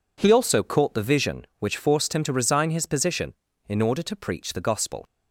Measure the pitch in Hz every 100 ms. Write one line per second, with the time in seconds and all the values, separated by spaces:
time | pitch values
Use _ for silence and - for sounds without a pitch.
0 | _ - 202 233 - 113 - - 143 113
1 | 104 143 107 65 - _ 104 - 151 147
2 | - 156 151 131 120 143 160 160 - 143
3 | 180 - 71 - _ _ - 104 110 135
4 | 165 214 - 90 - 92 87 107 - -
5 | - _ _